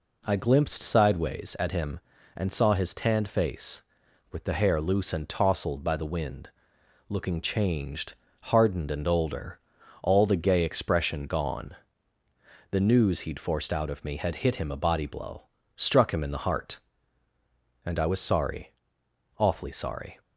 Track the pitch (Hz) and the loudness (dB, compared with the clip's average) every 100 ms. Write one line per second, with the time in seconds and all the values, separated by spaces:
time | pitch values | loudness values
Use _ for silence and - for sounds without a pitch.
0 | _ _ - 101 110 135 147 - - 113 | _ _ -2 0 4 4 4 -2 2 4
1 | 104 92 76 - - - 90 87 76 71 | 4 4 -2 -4 -8 -4 -2 -2 -4 -6
2 | _ _ - - 95 - 110 98 90 - | _ _ -18 -6 -2 2 4 4 0 0
3 | 117 110 104 - 78 - - - _ _ | 0 2 0 0 -2 -2 -6 -8 _ _
4 | _ _ _ 85 - 85 101 80 80 98 | _ _ _ -8 -4 0 2 2 0 0
5 | - 82 76 - 98 92 82 69 80 78 | 0 -4 -6 0 2 2 -2 -4 -2 -2
6 | 78 85 73 67 67 _ _ _ _ _ | -2 -4 -4 -8 -16 _ _ _ _ _
7 | _ 101 - 82 - 110 98 78 69 71 | _ -4 -2 -4 -2 0 0 0 -4 -8
8 | - - _ _ - 113 110 90 73 73 | -10 -12 _ _ 2 4 4 2 -4 -2
9 | 76 85 80 62 - - _ _ - - | 0 0 0 -4 -10 -14 _ _ -20 -6
10 | - 98 104 92 95 90 82 - - 87 | 2 4 4 2 4 2 2 -2 0 0
11 | - 73 71 82 73 - 82 - _ _ | 0 -4 -4 -2 -2 -6 -10 -16 _ _
12 | _ _ _ _ _ - _ 98 101 123 | _ _ _ _ _ -20 _ 0 4 6
13 | 104 87 - 76 - 78 - 78 76 71 | 4 2 -4 -6 -2 -2 0 -2 -2 -6
14 | 76 73 87 80 127 - 78 71 85 80 | -6 -4 -4 0 0 0 -6 0 0 0
15 | 73 - - - _ _ _ - - 135 | -2 -8 -10 -14 _ _ _ -4 4 4
16 | 117 85 71 71 - 78 - - _ _ | 4 0 -2 -2 -2 -2 -4 -16 _ _
17 | _ _ _ _ _ _ _ _ 82 82 | _ _ _ _ _ _ _ _ -6 -2
18 | 80 92 - 87 69 - - _ _ _ | 0 0 2 2 0 -6 -14 _ _ _
19 | _ _ _ - 104 - - - - - | _ _ _ 0 2 2 -6 -4 -4 -6
20 | - - _ | -12 -16 _